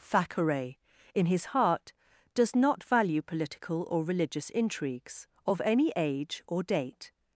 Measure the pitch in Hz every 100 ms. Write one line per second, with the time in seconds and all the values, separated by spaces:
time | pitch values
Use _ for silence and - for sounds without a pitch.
0 | - 196 175 - 160 139 127 - _ _
1 | - 208 175 185 - 269 202 170 - _
2 | _ _ _ - 233 247 277 - - 240
3 | 202 151 - 160 151 - - 165 185 170
4 | 160 185 160 151 - 226 226 - 139 123
5 | - - - _ - 190 - 233 320 -
6 | 156 139 151 - - 175 180 185 131 _
7 | - _ _